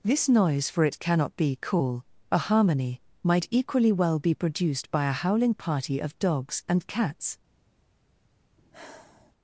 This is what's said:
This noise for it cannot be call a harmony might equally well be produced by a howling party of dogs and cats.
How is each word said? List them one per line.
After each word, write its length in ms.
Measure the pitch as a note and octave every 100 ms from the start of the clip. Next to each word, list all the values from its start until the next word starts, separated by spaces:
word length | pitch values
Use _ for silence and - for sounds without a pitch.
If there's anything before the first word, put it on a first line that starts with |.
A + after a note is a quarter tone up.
This 240 | G3+ C#4+ -
noise 400 | A#3 F3+ C#3 C#3
for 160 | -
it 140 | D#3 -
cannot 380 | F3 E3+ D3
be 220 | - D3+ C3
call 460 | - F3+ C3 A#2+ - - _
a 80 | F3+
harmony 600 | - G#3+ G3+ C#3 B2+ B2+ _ _
might 260 | F3 F3 -
equally 400 | A#3+ B3+ C4 A3+
well 260 | F#3 E3+ D#3
be 160 | E3+
produced 560 | D#3 E3+ - F3 C3+ -
by 160 | D3+
a 60 | C#3+
howling 420 | C3+ F3+ A3 A#3+
party 460 | A3 - C#3+ - C#3
of 180 | D3+ _
dogs 460 | F#3+ C#3+ C3 - -
and 200 | F3+ -
cats. 500 | A3+ F3+ - - - _ _ _ _ _ _ _ _ _ _ _ _ _ - - - - _ _ _